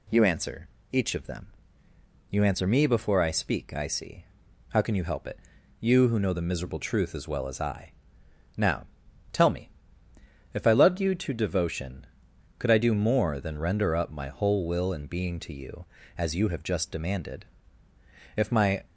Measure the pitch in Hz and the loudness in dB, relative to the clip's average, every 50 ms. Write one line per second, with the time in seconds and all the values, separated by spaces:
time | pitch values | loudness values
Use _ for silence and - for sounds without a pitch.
0 | _ - 107 113 110 95 85 78 - - 64 73 80 - - _ _ _ - 131 | _ 2 2 4 4 4 2 0 -4 -8 -10 -10 -16 -20 -20 _ _ _ -2 -2
1 | 123 - - 80 - - 64 - - - - - _ _ _ _ _ - - - | -2 0 -4 -6 -6 -8 -12 -12 -14 -18 -20 -20 _ _ _ _ _ -20 -20 -20
2 | - _ _ - _ _ - 104 104 101 92 - 92 92 113 139 151 131 120 110 | -20 _ _ -20 _ _ 0 2 2 2 2 0 0 2 4 4 4 4 2 0
3 | - - 101 92 85 80 78 - - - 120 87 - - - 78 76 73 - - | 2 2 2 2 2 2 0 -4 -4 -4 -4 -4 -4 -8 -8 -6 -6 -6 -6 -8
4 | - - - 87 - _ _ _ _ - - _ - - - 110 104 - 107 95 | -10 -12 -16 -18 -20 _ _ _ _ -20 -20 _ -20 0 0 0 2 2 -2 -2
5 | 85 85 80 71 - - - - - - - - _ _ - _ - 117 123 127 | 0 -2 -4 -4 -6 -12 -14 -14 -18 -20 -20 -20 _ _ -16 _ 2 4 6 6
6 | 127 120 117 107 98 95 90 85 85 85 90 82 90 76 78 78 - - - 107 | 6 4 4 2 2 2 0 0 0 -2 -2 -2 -4 -6 -6 -8 -6 -2 0 0
7 | 92 - - 73 69 76 73 69 65 67 69 - 78 73 - - - - - - | 0 0 -4 -10 -6 -4 -4 -4 -4 -6 -4 -4 -4 -6 -6 -8 -14 -20 -20 -20
8 | _ - _ - - - - - - _ _ - 110 95 71 53 - - - _ | _ -20 _ -20 -20 -20 -20 -20 -20 _ _ 0 0 2 0 0 -6 -18 -20 _
9 | _ - - - - - - - 170 226 170 131 - - - - _ - - - | _ -20 -20 -20 -20 -10 2 4 4 4 4 -2 -10 -18 -20 -20 _ -20 -20 -20
10 | - - - - - _ _ _ - - - 104 - 117 110 120 151 - 180 190 | -20 -20 -20 -20 -20 _ _ _ -20 -8 -8 2 4 4 6 8 6 6 6 2
11 | 196 196 185 180 - - 127 110 110 90 90 95 87 85 - - 67 65 64 65 | -2 -2 -2 -2 -4 -6 -2 -2 -2 0 2 0 0 0 -2 -6 -10 -10 -12 -14
12 | - - - - - _ _ - _ _ - _ - 113 113 110 117 117 110 104 | -18 -20 -20 -20 -20 _ _ -20 _ _ -12 _ 2 4 4 4 4 2 2 2
13 | 104 110 131 131 98 80 71 69 69 80 76 73 80 85 98 104 104 85 80 85 | 2 2 2 2 2 0 -2 -4 -6 -6 -6 -2 -2 0 0 2 2 2 2 0
14 | 82 - 76 73 69 67 - - 104 101 104 101 87 82 85 87 90 95 90 76 | -2 -2 -6 -8 -8 -8 -4 -2 0 2 2 0 0 -2 -2 0 0 -2 -2 -4
15 | 73 73 87 90 90 90 87 82 - - 78 67 67 - - 78 80 _ _ - | -6 -6 -4 -4 -2 -4 -4 -6 -8 -10 -12 -10 -10 -12 -12 -14 -16 _ _ -20
16 | - - - - 87 80 78 87 107 101 90 76 - - 90 82 - - - 80 | -20 -16 -6 -4 -4 -2 0 0 0 0 0 -4 -2 -4 -2 -2 -4 -6 -6 -6
17 | 80 90 101 92 80 - 65 69 - - - - _ - - - - _ _ - | -4 -2 -4 -4 -4 -8 -10 -12 -14 -20 -20 -20 _ -20 -20 -20 -20 _ _ -20
18 | _ - - - - - - - 104 - 117 113 104 98 98 101 - _ _ | _ -20 -20 -20 -20 -8 -4 -4 -2 0 2 2 2 2 0 -2 -6 _ _